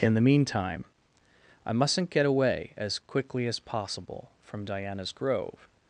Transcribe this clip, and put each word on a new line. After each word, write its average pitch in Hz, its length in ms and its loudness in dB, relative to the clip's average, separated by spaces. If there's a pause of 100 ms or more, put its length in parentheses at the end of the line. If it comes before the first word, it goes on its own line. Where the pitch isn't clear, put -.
In 113 140 4
the 110 60 4
meantime, 113 640 4 (760)
I - 100 -2
mustn't 147 360 2
get 147 160 2
away 131 540 2
as 104 220 -4
quickly 131 500 -4
as 113 120 -4
possible - 680 -8 (180)
from 104 200 -10
Diana's 98 480 -6
Grove. 120 560 -4 (200)